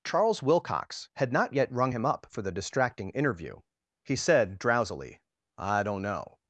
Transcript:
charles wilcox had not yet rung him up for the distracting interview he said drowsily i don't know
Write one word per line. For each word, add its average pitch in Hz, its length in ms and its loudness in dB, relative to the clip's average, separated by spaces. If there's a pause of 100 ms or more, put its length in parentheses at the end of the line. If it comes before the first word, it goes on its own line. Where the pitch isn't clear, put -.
charles 208 380 2
wilcox - 760 0
had 123 140 0
not 170 220 2
yet 131 180 2
rung 127 200 2
him 120 160 -2
up - 200 0
for - 160 -8
the 95 80 -2
distracting 98 600 -2
interview 90 500 -4 (420)
he 135 120 0
said 113 420 2
drowsily 104 640 -2 (360)
i 101 260 0
don't 101 180 -2
know 98 380 -6 (100)